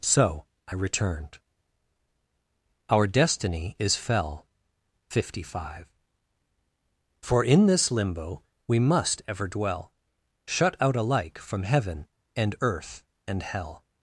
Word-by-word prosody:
So 100 Hz, -, +4 dB, 0.2 s
I -, -, -8 dB
returned. 95 Hz, -5 st, -3 dB, 1.5 s
Our 105 Hz, -1 st, +4 dB
destiny 105 Hz, -, +1 dB
is 100 Hz, -3 st, +3 dB
fell; 75 Hz, 0 st, -3 dB, 0.6 s
fifty -, -, -4 dB
five -, -, -10 dB, 1.3 s
For 120 Hz, 0 st, +2 dB
in 145 Hz, -, +7 dB
this 185 Hz, -7 st, +5 dB
Limbo 95 Hz, -8 st, -4 dB, 0.2 s
we 115 Hz, -1 st, +3 dB
must 155 Hz, +8 st, +3 dB
ever 100 Hz, -2 st, -5 dB
dwell, 105 Hz, +1 st, -4 dB, 0.6 s
Shut 180 Hz, +2 st, +2 dB
out 135 Hz, 0 st, +3 dB
alike 115 Hz, -, -1 dB
from 100 Hz, -3 st, -6 dB
heaven 95 Hz, -, -1 dB, 0.3 s
and 105 Hz, -3 st, 0 dB
Earth -, -, -3 dB, 0.2 s
and 95 Hz, -2 st, -5 dB
Hell. -, -, -8 dB
105 Hz, 110 wpm, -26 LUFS, 90-125 Hz, 1.5 s, in